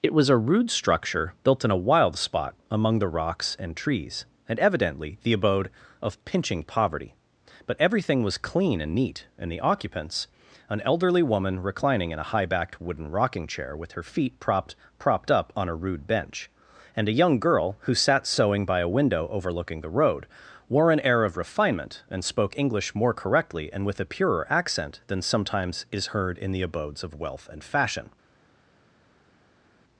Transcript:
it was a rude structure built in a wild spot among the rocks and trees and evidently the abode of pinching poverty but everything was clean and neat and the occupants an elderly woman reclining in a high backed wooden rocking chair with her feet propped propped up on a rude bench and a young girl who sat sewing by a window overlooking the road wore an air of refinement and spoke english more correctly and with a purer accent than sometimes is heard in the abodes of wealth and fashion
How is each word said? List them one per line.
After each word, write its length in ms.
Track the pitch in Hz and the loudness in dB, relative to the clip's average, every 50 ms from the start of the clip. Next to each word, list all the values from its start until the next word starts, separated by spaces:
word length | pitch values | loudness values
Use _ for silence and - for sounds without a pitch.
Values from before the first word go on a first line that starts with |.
| - | 2
it 120 | - - | 4 4
was 140 | 156 139 135 | 4 6 6
a 80 | 135 | 6
rude 340 | 117 107 123 175 226 247 226 | 4 4 4 2 2 2 0
structure 640 | - - - - 85 82 - - - 82 80 92 - _ _ | -4 -2 2 2 2 2 0 -2 -2 -2 -2 -4 -8 _ _
built 200 | 92 90 - - | 2 2 4 2
in 60 | 113 | 2
a 80 | 98 | 2
wild 400 | 92 90 110 151 170 135 90 80 | 2 2 4 4 4 4 2 0
spot 380 | - - - - 85 71 65 - _ _ _ | -4 -6 -2 -2 -2 -2 -4 -10 _ _ _
among 260 | 110 107 110 110 113 | -2 0 2 2 2
the 100 | 110 101 | 2 0
rocks 480 | 90 78 82 80 82 82 - - 98 - - | 0 -2 -2 -2 -2 -4 -4 -6 -8 -6 -8
and 180 | 95 87 78 | -10 -10 -10
trees 480 | - - 151 139 92 69 - - - - _ _ _ _ - | -6 -4 -2 -2 -2 -4 -8 -12 -14 -14 _ _ _ _ -6
and 80 | 113 | -2
evidently 640 | - 156 208 190 131 104 82 69 71 78 76 107 - | 2 2 2 4 2 0 0 -2 -4 -10 -10 -10 -6
the 120 | - 117 113 | 0 0 2
abode 360 | 101 104 104 98 98 95 - _ - - - - _ | 4 4 2 2 2 0 -4 _ -18 -20 -20 -16 _
of 220 | - 104 - _ _ | -8 -8 -8 _ _
pinching 380 | - - 185 - - 101 80 78 | -4 -4 -2 -2 -2 -4 -6 -6
poverty 500 | - - 113 107 92 76 71 65 - _ _ _ _ _ _ _ - - - - | -4 0 0 0 0 0 -6 -10 -12 _ _ _ _ _ _ _ -20 -20 -14 -8
but 120 | - 123 - | -6 0 2
everything 440 | 151 185 226 214 - - 147 131 113 | 2 2 2 2 0 2 0 2 2
was 160 | 101 - - | 0 -2 -4
clean 420 | - - - 165 196 175 113 80 | -6 -2 -2 0 0 2 0 -2
and 160 | 76 76 85 | -2 -2 0
neat 320 | 117 131 87 - - - _ _ | 0 0 -2 -4 -10 -20 _ _
and 140 | - - 85 | -10 -8 -6
the 80 | 85 82 | -6 -2
occupants 680 | - 151 202 - - - - 87 78 78 - - - _ _ _ _ - - - - - | 0 0 0 -2 -4 -8 -8 -8 -8 -6 -8 -8 -8 _ _ _ _ -20 -20 -20 -8 -6
an 100 | 107 107 - | -6 -2 0
elderly 360 | 120 151 170 185 180 175 180 | 0 2 2 2 2 4 2
woman 380 | 170 131 107 98 95 95 95 92 | 4 4 2 2 2 0 -2 -2
reclining 520 | 90 98 - - - 139 131 101 87 82 | -4 -6 -4 0 0 2 2 2 0 -2
in 80 | 80 78 | -4 -6
a 120 | 78 - | -6 -2
high 140 | - 110 95 | 0 -2 0
backed 340 | 87 95 87 82 - - - | 0 0 -2 -2 -4 -8 -10
wooden 320 | 85 87 82 73 80 73 | -8 -8 -8 -8 -8 -4
rocking 340 | 80 101 120 127 - 95 80 | 0 0 0 0 0 -6 -8
chair 300 | 76 - - 67 64 73 | -8 -8 -10 -8 -8 -8
with 160 | 78 82 - | -10 -10 -10
her 120 | - - - | -10 -12 -12
feet 360 | - - 170 143 127 - _ | -6 -2 -2 -2 -2 -4 _
propped 380 | - - 101 95 - - - _ - - _ _ | -2 0 0 0 0 -4 -20 _ -20 -20 _ _
propped 320 | - 143 110 - - - | 0 0 0 2 2 2
up 200 | 143 101 82 - - | 2 2 2 -2 -4
on 100 | 107 95 | -4 -4
a 80 | 87 82 | -2 -4
rude 320 | 80 90 95 90 73 69 | -2 -2 -4 -4 -4 -2
bench 420 | - 113 104 80 - - - - - _ _ _ _ - - - - _ | 0 0 0 0 -4 -12 -14 -14 -14 _ _ _ _ -20 -20 -20 -8 _
and 140 | 117 107 107 | 0 0 2
a 100 | 110 131 | 4 4
young 180 | 175 180 143 | 4 4 4
girl 380 | 113 - 170 156 98 80 92 101 - | 4 4 2 4 4 2 0 -4 -4
who 140 | - - 123 | -2 -2 0
sat 300 | - - - 135 135 - | 2 4 4 2 2 2
sewing 400 | - - - 117 101 101 101 101 | 0 2 4 4 4 4 2 2
by 140 | 92 92 90 | 2 2 2
a 160 | 87 87 95 | 2 2 2
window 320 | 131 147 123 92 82 82 - | 2 4 4 2 0 -2 -2
overlooking 520 | - 101 87 92 87 87 85 - 82 80 | -4 -4 -2 -2 -4 -4 -6 -6 -8 -8
the 80 | 76 78 | -8 -4
road 380 | 85 127 156 127 82 - - _ - - - - - - _ _ | 0 2 2 2 2 -2 -8 _ -20 -20 -20 -20 -20 -20 _ _
wore 220 | 123 143 160 170 | 2 4 6 6
an 100 | 160 151 | 4 4
air 240 | - 135 120 117 110 | 4 4 4 4 4
of 100 | 98 87 | 2 0
refinement 680 | 90 85 - - - 214 185 123 80 67 - - - - _ | -4 -8 -4 0 2 2 2 2 -2 -4 -8 -14 -18 -12 _
and 140 | - 92 87 | -6 -6 -6
spoke 340 | - - - 104 95 - | -2 0 0 0 0 0
english 380 | - 139 135 113 101 - - - | -2 -2 0 0 -2 -4 -2 -2
more 180 | 104 117 123 113 | 0 2 2 0
correctly 560 | - - 95 113 160 160 - - 82 78 78 - | 0 0 2 2 2 2 0 -6 -8 -8 -6 -6
and 120 | 98 98 | -2 -2
with 140 | 101 101 - | -2 -2 -4
a 60 | 95 | -6
purer 420 | - - - 190 175 104 82 76 - | -8 -2 -2 0 2 2 0 0 0
accent 520 | 147 170 175 - - - 78 71 - - _ | 0 0 0 -2 -4 -4 -6 -8 -12 -18 _
than 140 | - 98 95 | -6 -6 -4
sometimes 640 | 87 - - 110 98 - - 101 92 90 87 - - _ | -2 0 0 0 0 0 -2 -2 -2 -2 -6 -8 -10 _
is 220 | - 101 - - - | -6 -6 -4 -4 -2
heard 220 | 104 95 92 90 | -2 -2 -2 -4
in 160 | - 98 95 95 | -4 -4 -4 -2
the 80 | 92 | -2
abodes 420 | 92 87 80 85 76 76 71 - - | -2 -2 -4 -6 -6 -6 -8 -10 -12
of 160 | 82 78 76 | -12 -10 -8
wealth 300 | 80 71 64 - - - | -8 -8 -8 -10 -14 -16
and 140 | - 78 - | -18 -16 -10
fashion 460 | - - 143 131 104 - - - - - _ _ _ _ _ _ _ _ _ _ _ _ _ _ _ _ _ _ _ _ _ _ _ _ _ _ _ _ _ _ _ _ _ _ _ _ | -2 0 2 2 2 -2 -8 -10 -12 -20 _ _ _ _ _ _ _ _ _ _ _ _ _ _ _ _ _ _ _ _ _ _ _ _ _ _ _ _ _ _ _ _ _ _ _ _